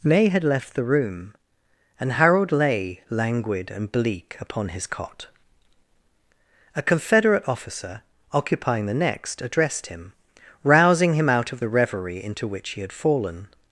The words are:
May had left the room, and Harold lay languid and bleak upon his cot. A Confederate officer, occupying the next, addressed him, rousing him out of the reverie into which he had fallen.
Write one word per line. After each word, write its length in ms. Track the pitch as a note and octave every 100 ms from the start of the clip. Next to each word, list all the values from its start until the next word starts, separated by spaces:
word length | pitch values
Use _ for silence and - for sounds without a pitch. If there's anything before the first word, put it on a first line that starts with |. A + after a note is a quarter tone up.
May 260 | D3+ E3+ G#3+
had 140 | F#3
left 300 | D#3 C3+ -
the 100 | -
room, 520 | A#2+ C#3+ A2+ F2+ G2 _ _ _ _ _ _ _
and 140 | C3
Harold 400 | B2 D#3+ F#3+ F#3+
lay 500 | D3 D3 A2 F#2 F2+ _
languid 600 | A2+ A2+ A#2+ G#2+ F#2+ F#2
and 220 | G2+ G#2
bleak 460 | B2 A#2 F#2 _ -
upon 300 | - A2+ G2+
his 160 | F2 -
cot. 420 | - F2+ - - _ _ _ _ _ _ _ _ _ _ _ _ _ _
A 80 | -
Confederate 640 | - E3 - A3 A3 G3+ -
officer, 560 | B2 - - F2+ G2+ _ _ _
occupying 540 | C#3+ - D3 - A#2 G2+
the 80 |
next, 480 | B2 E3+ - - -
addressed 460 | B2 - D3+ - -
him, 260 | E2+ F2 _ _ _ - _
rousing 500 | C#3 D3+ F3 E3+ F3
him 140 | D#3 D3+
out 240 | A#2+ A#2
of 80 | B2
the 100 | A2+
reverie 560 | A#2+ A#2+ G2+ F2+ F2+
into 220 | G#2 G#2 A2
which 240 | G2 -
he 100 | -
had 100 | F#2+
fallen. 560 | - D#3+ C#3+ F#2+ E2+ G2 _ _